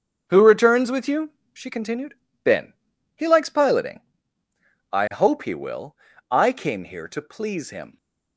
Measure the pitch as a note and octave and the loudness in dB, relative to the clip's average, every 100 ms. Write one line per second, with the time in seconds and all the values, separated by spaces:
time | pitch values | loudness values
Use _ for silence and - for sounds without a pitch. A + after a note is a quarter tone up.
0 | _ _ _ F#3 A3 G#3+ A#3 A#3+ B3 C4 | _ _ _ 6 8 6 4 4 0 -4
1 | C#4 D4 D#4 _ _ - B3+ A#3 G#3+ A#3 | -4 -4 -6 _ _ -20 -12 -10 -8 -10
2 | C#4+ _ _ _ - F#2 - _ _ _ | -10 _ _ _ 0 0 -2 _ _ _
3 | _ _ E4 D#4+ D#4 D4 C#4 C3 - - | _ _ 2 2 2 0 2 0 -2 -14
4 | _ _ _ _ _ _ _ _ _ G2 | _ _ _ _ _ _ _ _ _ -4
5 | G#2 G#2 G3+ D4 - D#2+ C#2 A#1+ C3+ _ | -4 0 0 0 -6 -8 -8 -10 -14 _
6 | _ _ _ B2+ A3 - D#3 G#2 E2+ F2+ | _ _ _ 2 2 0 -8 -8 -12 -14
7 | D#2+ - - - G#3+ F#3+ B2+ F#2+ B1+ _ | -12 -14 -14 -12 -8 -8 -10 -16 -16 _
8 | _ _ _ | _ _ _